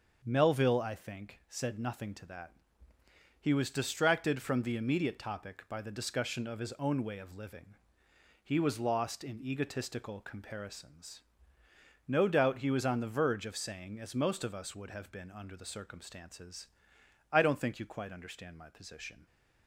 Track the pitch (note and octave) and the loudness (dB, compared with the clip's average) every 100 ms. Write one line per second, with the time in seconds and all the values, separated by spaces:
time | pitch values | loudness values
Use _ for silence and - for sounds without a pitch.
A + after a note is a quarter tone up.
0 | _ _ A#2+ C3 D#3 C3+ C3 B2 A2+ G#2+ | _ _ 0 6 8 8 6 6 2 -6
1 | - G2 G2+ - _ - B2 G#2 A#2+ A2+ | -8 -12 -12 -16 _ -4 -4 -2 -4 -2
2 | G#2+ G2 F2 F2+ E2+ _ _ _ - _ | -8 -8 -12 -12 -12 _ _ _ -20 _
3 | _ - _ _ D3+ C#3 C3 - B2 - | _ -20 _ _ 2 4 2 0 -4 4
4 | D#3+ E3 D#3 C#3 - B2+ A#2 A#2 A#2 D#3+ | 4 6 2 0 2 0 2 0 2 2
5 | D3 - A2 G2 G2 - - A2 G#2+ G#2+ | 2 -2 -8 -6 -8 -14 -8 -8 -6 -6
6 | - C3 A#2+ - A2+ A2+ A#2 A#2+ C#3+ C#3+ | -2 -2 -2 -4 -4 -4 -6 -2 0 0
7 | G#2+ G2+ F#2+ F#2 G#2 F2+ F#2 G#2 _ _ | -2 -6 -10 -12 -12 -14 -18 -20 _ _
8 | _ _ _ _ - D3 D#3 A2 A#2+ A#2 | _ _ _ _ 0 2 4 2 2 2
9 | A#2 - C#3 A2+ B2+ C3+ C#3 C3 - A#2+ | 0 -4 -8 -6 -4 -2 -2 -2 -4 -6
10 | - G2+ - G#2 - G#2+ G2+ - B1+ D#2 | -8 -10 -10 -12 -10 -10 -10 -12 -16 -18
11 | - - _ _ - _ _ - - _ | -18 -18 _ _ -20 _ _ -20 -20 _
12 | - C3+ G3 D#3+ C3+ C3 C3+ C3+ C3 A#2+ | 0 4 6 8 6 4 2 4 4 2
13 | A2+ A#2 D3+ A2 G#2+ - - F#2+ F#2 A2 | 0 2 2 2 -4 -6 -6 -8 -10 -10
14 | A2+ B2+ D#3+ F#3+ A#2 G2 F#2 G2+ G2 G2+ | -4 0 2 0 -4 -6 -10 -10 -8 -10
15 | F#2+ G2 F2+ G#2 G2 F#2+ F#2+ G#2+ F#2+ F2+ | -10 -12 -12 -12 -12 -12 -10 -10 -10 -14
16 | - F#2 E2+ - F2+ F2+ - _ _ - | -14 -14 -14 -16 -14 -14 -16 _ _ -20
17 | - _ _ D#3 D#3+ C3+ A#2+ - A2 - | -20 _ _ 6 6 4 0 -2 -8 -8
18 | G2+ F2+ F2 - F2+ E2 D#2+ - - D#2+ | -8 -8 -12 -12 -14 -14 -18 -16 -16 -12
19 | - - - _ _ _ | -12 -14 -20 _ _ _